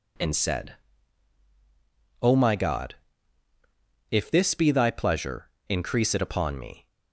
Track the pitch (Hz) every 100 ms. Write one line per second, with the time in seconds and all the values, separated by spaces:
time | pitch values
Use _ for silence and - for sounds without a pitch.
0 | _ - 82 73 - 64 - - _ _
1 | _ _ _ _ _ _ _ _ _ _
2 | _ _ 123 131 120 104 87 60 62 -
3 | _ _ _ _ _ _ _ _ _ _
4 | _ 110 - 170 185 - 156 131 117 -
5 | 98 82 69 58 - _ _ 92 - 120
6 | 110 98 92 95 78 69 57 50 _ _
7 | _